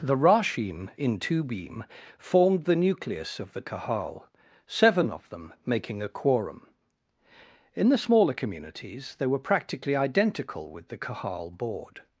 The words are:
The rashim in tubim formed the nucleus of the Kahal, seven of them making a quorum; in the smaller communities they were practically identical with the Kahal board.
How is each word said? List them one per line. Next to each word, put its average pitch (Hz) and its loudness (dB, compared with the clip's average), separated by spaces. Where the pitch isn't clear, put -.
The 135 2
rashim 123 2
in 120 0
tubim 123 -4
formed 185 4
the 175 2
nucleus 160 -2
of 98 -12
the - -8
Kahal, 98 -6
seven 180 4
of - -12
them 82 -14
making 110 -2
a 104 -6
quorum; 107 -2
in 190 4
the 262 4
smaller 208 6
communities 95 -8
they 135 0
were 135 2
practically 139 -2
identical 139 -2
with 82 -14
the 120 -12
Kahal 87 -8
board. 92 -8